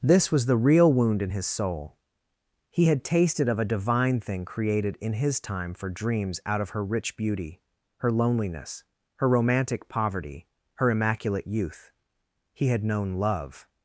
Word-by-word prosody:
This 170 +6 +6
was 140 -6 +2
the 130 -3 +4
real 155 +8 +7
wound 115 -6 +2
in 100 - -2
his 95 -1 -4
soul. 85 -8 -4 0.7
He 175 -1 +3
had 155 -6 +4
tasted 170 -5 +2
of 115 -2 +1
a 115 0 -1
divine 120 +4 +1
thing 95 -3 -6
created 105 0 -2
in 110 +1 -4
his 140 +3 0
time 90 -3 -6
for 95 - -8
dreams 100 -2 -3
out 105 0 -1
of 100 -2 -5
her 105 -2 -3
rich 110 +3 -3
beauty, 95 -6 -5 0.4
her 120 - +1
loneliness, 115 - -1 0.3
her 130 - +1
romantic 125 0 +2
poverty, 95 -10 -4 0.3
her 125 -2 +3
immaculate 110 -3 -1
youth. 100 -5 -5 0.6
He 140 - -1
had 115 -4 0
known 105 -3 -2
love. 90 -10 -3
110 Hz, 165 wpm, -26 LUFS, 95-125 Hz, 0.7 s, real